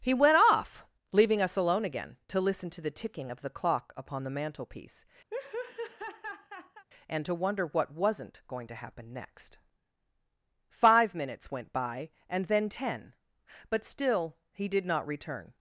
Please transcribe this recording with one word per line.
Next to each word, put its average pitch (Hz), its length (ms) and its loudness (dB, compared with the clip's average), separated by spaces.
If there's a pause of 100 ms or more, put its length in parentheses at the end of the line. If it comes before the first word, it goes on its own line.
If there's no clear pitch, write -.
He 254 140 2
went 285 200 8
off, - 520 4 (260)
leaving 208 300 6
us 185 120 0
alone 185 300 2
again 120 320 -6 (100)
to 190 140 0
listen 185 300 -2
to - 100 -10
the 156 80 -2
ticking 147 420 -6
of 123 120 -10
the 139 80 -6
clock 143 480 -2
upon 135 260 -8
the 131 60 -6
mantelpiece, 143 760 -8 (2000)
and 151 160 -4
to 175 100 -2
wonder 190 320 -2
what 151 240 0
wasn't 160 560 -4
going 123 200 -8
to 117 80 -12
happen 117 380 -14
next. - 460 -14 (1120)
Five 226 440 6
minutes 139 380 -6
went 127 220 -6
by 127 380 -4 (180)
and 185 160 -2
then 214 240 2
ten, 190 460 -6 (540)
but 220 140 -2
still 202 540 0 (160)
he 202 160 -4
did 190 160 0
not 160 200 0
return. 143 560 -8